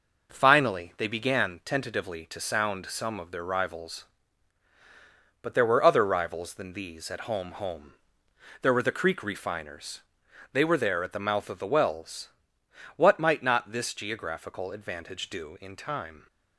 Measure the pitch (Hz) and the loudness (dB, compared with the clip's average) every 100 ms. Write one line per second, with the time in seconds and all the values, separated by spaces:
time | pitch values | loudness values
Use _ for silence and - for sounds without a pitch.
0 | _ _ _ - 131 147 127 92 87 - | _ _ _ 4 8 8 6 -2 -8 -6
1 | 110 110 127 131 101 87 - 139 123 107 | -4 -2 0 0 0 -4 -4 -4 -2 -4
2 | 92 85 82 - - 110 107 95 87 - | -4 -10 -10 -10 -4 0 0 -2 -8 -6
3 | 113 104 87 87 87 92 90 85 82 - | -6 -6 -8 -8 -4 -2 -2 -6 -12 -14
4 | - _ _ _ _ _ _ _ - - | -16 _ _ _ _ _ _ _ -20 -20
5 | - _ _ _ 117 127 113 120 165 139 | -20 _ _ _ -2 2 4 8 8 6
6 | 101 90 85 85 85 - 95 90 92 80 | 4 2 0 -6 -10 -10 -10 -10 -10 -10
7 | - 90 - 104 90 - 98 82 71 _ | -12 -10 -6 -6 -6 -8 -8 -8 -14 _
8 | _ _ _ _ - - 135 123 123 - | _ _ _ _ -20 -2 2 4 2 2
9 | 185 185 104 92 95 85 76 73 - - | 0 0 -6 -6 -4 -6 -8 -14 -14 -14
10 | _ _ _ - - 131 160 165 107 87 | _ _ _ -20 -4 0 2 4 2 0
11 | 90 104 101 104 - 98 98 147 110 80 | -2 -2 0 0 -2 -8 0 2 2 0
12 | 82 - - _ _ _ _ - - - | -10 -14 -16 _ _ _ _ -20 -18 6
13 | 170 - 160 143 127 120 101 113 117 - | 6 6 2 4 4 2 2 -4 -4 -6
14 | 104 110 82 80 - - 95 107 104 87 | -6 -6 -6 -8 -8 -8 -8 -8 -8 -8
15 | 82 92 - 95 76 90 95 95 - 143 | -8 -10 -8 -8 -10 -14 -16 -12 -8 -6
16 | 82 78 - _ _ | -8 -14 -20 _ _